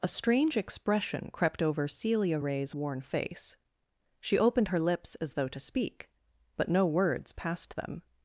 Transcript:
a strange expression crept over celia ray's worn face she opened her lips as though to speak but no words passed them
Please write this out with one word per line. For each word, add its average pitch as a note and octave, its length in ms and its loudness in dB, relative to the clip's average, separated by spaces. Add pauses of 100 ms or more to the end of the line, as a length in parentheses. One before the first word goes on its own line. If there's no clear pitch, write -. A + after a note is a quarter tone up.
a - 40 0
strange C4 500 2
expression - 720 -2
crept - 300 0
over D3+ 260 2
celia G#3 520 0
ray's C#3 380 -2
worn C#3+ 280 -4
face - 560 -4 (640)
she - 180 2
opened A#3 300 4
her F3 120 0
lips E3+ 360 0
as - 180 -6
though C3+ 140 0
to C#3 120 -8
speak - 500 -4 (460)
but - 120 0
no F#3 180 4
words D#3+ 460 0
passed - 440 -6
them - 260 -8 (220)